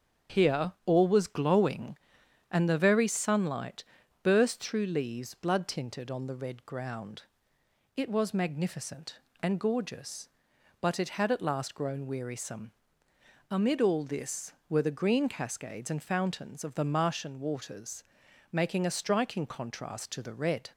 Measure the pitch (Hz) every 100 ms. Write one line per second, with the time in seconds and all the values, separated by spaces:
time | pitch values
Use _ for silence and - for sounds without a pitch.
0 | _ _ _ 196 170 139 175 - - 170
1 | 185 208 175 - 143 190 175 - 127 -
2 | _ _ _ _ _ 170 170 160 196 214
3 | 226 - - 214 175 127 120 - - -
4 | _ _ 185 202 240 - - 220 202 160
5 | 123 117 127 - 170 190 180 - 123 139
6 | 120 127 131 127 131 123 - 127 127 113
7 | 101 107 - _ _ _ _ _ _ -
8 | 269 214 214 196 180 147 180 - - 135
9 | 160 - _ _ 175 190 214 240 202 -
10 | 139 - - _ _ _ _ _ 175 170
11 | 180 - 208 247 160 135 131 - 139 135
12 | 135 135 123 120 - 113 113 _ _ _
13 | _ _ _ _ _ 190 220 285 214 160
14 | 143 139 131 - - _ _ 151 151 143
15 | 190 247 277 - 120 - 117 107 120 156
16 | - 185 190 - - - 156 147 147 156
17 | 165 - 151 135 143 139 - 98 113 -
18 | _ _ _ - _ 165 170 185 180 -
19 | - 208 247 - 147 - 117 - 123 110
20 | - - 117 113 156 147 -